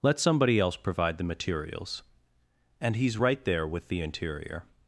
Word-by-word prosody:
Let 145 +2 +5
somebody 140 -8 +5
else 90 -3 +2
provide 85 -3 -1
the - - -3
materials 85 -2 -5 0.8
and 115 -2 +1
he's 120 -2 +1
right 125 +3 +3
there 85 -7 +1
with 85 +2 -7
the 90 -1 -2
interior. 75 -1 -7
90 Hz, 160 wpm, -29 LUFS, 85-125 Hz, 0.8 s, Let